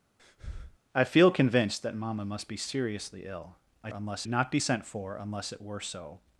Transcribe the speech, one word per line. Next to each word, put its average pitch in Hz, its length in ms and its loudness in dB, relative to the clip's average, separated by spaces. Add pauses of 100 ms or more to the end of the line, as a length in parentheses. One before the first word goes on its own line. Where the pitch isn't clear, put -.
(920)
"I 127 100 6
feel 175 260 10
convinced 120 520 4
that 117 140 -4
mamma 110 280 -4
must 104 240 -6
be 110 80 -8
seriously 104 680 -4
ill; 92 300 -12 (260)
I 110 100 -8
unless 101 360 -6
not 120 220 0
be 185 100 2
sent 123 300 0
for 98 300 -8
unless 104 340 -6
it 98 100 -14
were 104 200 -8
so. 87 400 -12 (180)